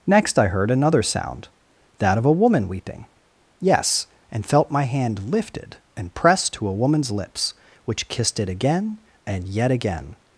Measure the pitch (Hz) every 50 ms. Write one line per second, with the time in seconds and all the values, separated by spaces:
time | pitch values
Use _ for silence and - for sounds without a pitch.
0 | _ - 196 214 208 - - - 110 92 90 95 98 107 127 131 143 156 156 127
1 | 107 - - - - 64 62 - - - _ _ _ _ _ _ _ _ _ _
2 | 110 95 - 113 113 143 156 175 220 247 220 143 98 90 92 95 _ - - -
3 | - _ _ _ _ _ _ _ _ _ _ _ 170 190 170 - - - - -
4 | - _ _ _ _ _ 127 110 101 - - 147 156 - 147 143 143 123 135 139
5 | 127 117 107 98 95 117 180 226 - - - - - - - - _ _ _ -
6 | 98 87 _ - - 165 190 185 - - - - 113 98 95 104 123 135 156 156
7 | 143 123 104 101 92 - _ - - - - _ _ - - _ _ - 110 -
8 | - _ - - 113 - - - 104 92 92 95 117 135 160 180 208 220 214 -
9 | _ _ _ _ _ - 101 92 90 95 98 107 120 131 131 120 113 104 92 78
10 | 69 - - _ _ _ _